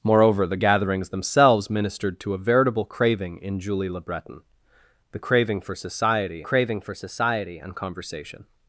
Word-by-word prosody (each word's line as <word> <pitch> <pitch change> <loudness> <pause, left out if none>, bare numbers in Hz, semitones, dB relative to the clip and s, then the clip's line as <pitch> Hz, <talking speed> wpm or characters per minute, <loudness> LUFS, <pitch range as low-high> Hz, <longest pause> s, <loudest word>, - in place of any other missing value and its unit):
Moreover, 110 -3 +5
the 95 - -4
gatherings 95 -1 +2
themselves 105 +3 +4
ministered 100 -3 -3
to 100 - -5
a - - -5
veritable 120 +1 +2
craving 105 -8 -1
in 95 0 -6
Julie 95 -1 -4
Le 90 0 -8
Breton 80 - -10 0.7
the - - -10
craving 115 -5 +1
for - - -9
society 100 -7 -2
craving 120 0 0
for - - -11
society 105 -7 -3
and 95 +3 -14
conversation. 90 -2 -10
100 Hz, 150 wpm, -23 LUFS, 95-110 Hz, 0.7 s, Moreover